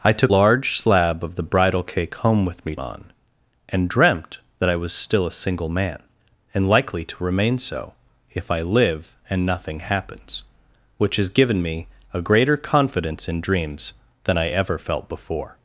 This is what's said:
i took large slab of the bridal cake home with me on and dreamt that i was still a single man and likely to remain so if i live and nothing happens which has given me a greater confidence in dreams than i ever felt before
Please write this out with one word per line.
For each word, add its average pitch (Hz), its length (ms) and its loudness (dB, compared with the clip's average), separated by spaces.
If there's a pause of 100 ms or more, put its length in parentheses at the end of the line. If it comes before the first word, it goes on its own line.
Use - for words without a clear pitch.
i 110 100 4
took 110 200 4
large 107 460 4
slab 85 460 2
of 85 120 -10
the 90 60 -4
bridal 92 420 2
cake - 320 -6
home 110 300 2
with 87 180 -8
me 78 160 -6
on 62 320 -12 (580)
and 92 200 0
dreamt 120 480 0 (220)
that 90 100 2
i 87 60 2
was 85 180 -4
still - 320 0
a 82 60 -4
single 90 380 -4
man 87 280 -4 (560)
and 98 160 0
likely 104 360 2
to - 180 -10
remain 98 340 0
so - 380 -8 (340)
if - 220 -8
i 82 100 0
live 87 580 0 (120)
and 92 120 0
nothing 87 360 -4
happens - 640 -6 (560)
which 101 180 0
has 98 120 0
given 113 340 2
me 82 240 -6 (260)
a 92 80 -4
greater 120 360 4
confidence 98 720 -2
in 85 140 -2
dreams 82 520 -2 (320)
than 90 120 2
i 82 120 0
ever 90 280 0
felt - 320 -6
before 78 560 -8